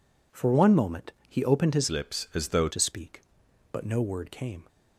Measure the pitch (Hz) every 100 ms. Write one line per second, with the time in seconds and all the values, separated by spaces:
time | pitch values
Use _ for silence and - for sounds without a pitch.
0 | _ _ _ - 127 131 202 190 95 82
1 | - _ _ - 127 139 165 147 135 76
2 | - - - 85 76 87 80 - - -
3 | 80 - _ _ _ _ _ - 104 117
4 | 110 92 85 - 127 90 - _ _